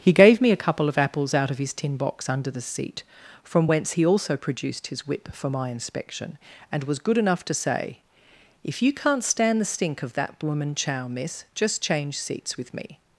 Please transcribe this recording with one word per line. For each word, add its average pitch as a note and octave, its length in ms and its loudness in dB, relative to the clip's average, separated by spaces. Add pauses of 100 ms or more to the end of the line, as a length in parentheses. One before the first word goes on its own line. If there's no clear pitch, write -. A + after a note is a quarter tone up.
He F3+ 120 6
gave G#3 280 10
me B3 80 6
a G3+ 80 4
couple D3+ 320 0
of C#3+ 80 0
apples C#3+ 380 0
out C#3 160 2
of C3 80 -4
his C#3 140 -4
tin C#3+ 220 -4
box C#3 320 -4
under C3+ 220 -2
the B2 100 -8
seat, - 440 -8 (400)
from E3 240 2
whence D#3 260 0
he E3 140 2
also F3 320 2
produced - 500 -6
his - 180 -10
whip - 280 -8
for - 160 -6
my C3 180 -4
inspection, - 720 -10 (340)
and C#3+ 140 -2
was C#3+ 140 -2
good A3+ 180 0
enough F#3+ 280 2
to D#3+ 80 -4
say: - 460 -4 (640)
"If - 180 -6
you C#4 120 4
can't C#4+ 320 0
stand A3+ 340 2
the G#3 60 2
stink E3 360 -4
of B2 120 -6
that - 260 -4
bloomin' D3 360 -2
chow, C3 340 -4
miss, B2+ 340 -8 (100)
just - 280 -2
change C#3+ 360 -2
seats - 380 -6
with - 180 -8
me. - 260 -12 (180)